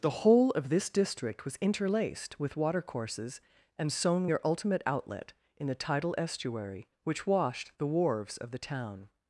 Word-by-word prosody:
The 160 - +3
whole 230 - +8
of 150 - -2
this 175 +6 +2
district 135 - -1
was 135 -1 -6
interlaced 205 0 0
with 145 0 -4
watercourses 140 - -3 0.4
and 155 -5 -1
sown 180 0 +3
their 155 - +1
ultimate 180 +4 +1
outlet - - -3 0.2
in 145 - -6
the 130 - -1
tidal 145 +5 -1
estuary 110 - -5 0.2
which 160 +4 -3
washed 180 -11 +1
the 150 - -2
wharves 145 - 0
of 120 - -10
the 130 - -7
town. 115 -7 -8
155 Hz, 160 wpm, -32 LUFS, 125-180 Hz, 0.4 s, whole